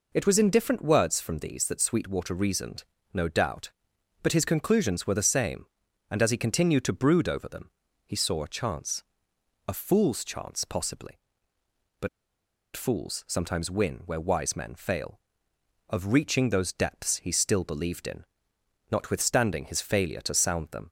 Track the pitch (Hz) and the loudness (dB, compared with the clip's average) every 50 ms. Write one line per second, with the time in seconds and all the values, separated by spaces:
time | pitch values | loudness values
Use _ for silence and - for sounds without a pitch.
0 | _ _ _ - - 202 190 202 214 196 175 233 - - 262 208 - 147 156 123 | _ _ _ 2 4 4 6 6 6 6 6 4 4 4 -2 0 4 4 6 6
1 | 92 82 - - - - 85 76 - - - 64 - - - - - - - 113 | 6 4 0 -4 -4 -4 -6 -4 -4 -8 -4 -4 -4 -4 -2 -2 -2 0 0 -2
2 | - 98 98 90 87 - 92 87 101 101 92 - - 57 50 - - _ _ _ | 0 0 -4 -4 -2 -2 -2 0 0 0 0 -2 -4 -6 -10 -14 -16 _ _ _
3 | _ _ - 95 85 82 - 104 90 71 53 - - - _ _ _ _ _ _ | _ _ -2 0 0 2 4 2 2 2 0 -8 -14 -18 _ _ _ _ _ _
4 | _ _ _ _ - 165 - 170 147 - 165 156 - - 220 226 170 110 90 85 | _ _ _ _ -2 2 2 2 2 2 0 -2 2 4 4 4 4 2 -2 -2
5 | - - 98 104 98 - - 139 117 80 65 50 - _ _ _ _ _ _ _ | 0 0 0 2 2 2 2 2 0 -2 -4 -8 -12 _ _ _ _ _ _ _
6 | _ _ 104 104 113 110 120 104 - 113 - - 175 175 156 131 - - 95 - | _ _ 0 2 2 2 2 0 0 -2 2 2 4 4 4 4 2 0 -2 2
7 | 127 139 175 175 127 - 71 - - - - - - - _ _ _ _ _ _ | 4 4 4 4 2 0 -2 -4 -6 -10 -12 -12 -14 -16 _ _ _ _ _ _
8 | _ _ 104 - - - 92 78 73 - - - - 113 82 71 69 - - - | _ _ -6 -4 -2 -2 -2 -2 -4 -6 -8 -6 -4 -4 -4 -6 -6 -6 -8 -8
9 | _ _ _ _ _ _ _ _ _ _ _ _ _ - 92 - - - 180 208 | _ _ _ _ _ _ _ _ _ _ _ _ _ -8 -8 -8 0 2 4 4
10 | 214 147 101 - - - - - - - - - - _ - 87 - - - - | 4 2 0 -2 -6 -8 -8 -10 -10 -8 -8 -8 -8 _ -6 -4 -4 -4 -8 -10
11 | - - - _ _ _ _ _ _ _ _ _ _ _ _ _ _ _ _ _ | -14 -18 -18 _ _ _ _ _ _ _ _ _ _ _ _ _ _ _ _ _
12 | - - _ _ _ _ _ _ _ _ _ _ _ _ - - - 131 117 82 | -8 -8 _ _ _ _ _ _ _ _ _ _ _ _ -16 -4 -2 -2 -2 -2
13 | 50 - - - - - - - 87 - 92 85 85 85 90 104 104 82 65 - | -2 -6 -10 -10 -8 -6 -4 -4 -2 -2 -2 -4 -2 -2 0 0 0 0 -2 -8
14 | 87 87 82 80 82 92 92 78 71 - - - 62 57 60 - - - 95 78 | -8 -6 -6 -4 0 0 0 0 0 -2 -4 -6 -8 -10 -12 -8 -4 -2 -2 -2
15 | 64 50 - _ _ _ _ _ _ _ _ _ _ _ _ _ _ _ - 95 | -4 -8 -12 _ _ _ _ _ _ _ _ _ _ _ _ _ _ _ -4 -4
16 | 90 98 113 151 - - - 131 127 120 101 95 92 - - - 95 - - _ | 0 4 4 4 4 2 0 0 2 2 2 0 0 -2 -2 -2 -4 -4 -4 _
17 | - - - - _ 90 85 - - - 110 95 85 - 78 73 85 87 85 - | -4 -4 -4 -2 _ -2 0 0 2 2 2 0 0 -2 -4 -4 -4 -4 -4 -6
18 | - - 50 - - _ _ _ _ _ _ _ _ _ _ _ _ _ 110 104 | -8 -10 -10 -10 -14 _ _ _ _ _ _ _ _ _ _ _ _ _ -2 -2
19 | - - 101 - - - - 127 120 107 82 73 67 - - - - - - 101 | 0 -2 -2 -2 0 2 2 2 2 2 0 -4 -6 -4 -6 -6 -2 0 0 0
20 | 95 80 52 - - - 73 - - 95 87 82 78 - - 53 52 - | 0 0 -4 -8 -6 -2 0 0 2 2 0 -2 -4 -6 -10 -12 -12 -10